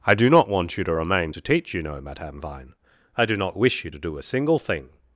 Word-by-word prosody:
I 100 - +6
do 120 +4 +4
not 165 -9 +7
want 95 -4 -2
you - - 0
to 85 - -1
remain 80 -1 -1
to - - -13
teach, 160 - 0
you 90 - -3
know, 75 -3 -9
Madame 70 +1 -13
Vine; 70 -4 -14 0.4
I 120 - +4
do 110 -1 0
not 95 -3 -4
wish 125 +4 +2
you 85 - -10
to 75 - -16
do 80 -1 -8
a - - -12
single 150 +5 +1
thing. - - -6
90 Hz, 270 wpm, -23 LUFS, 75-120 Hz, 0.4 s, not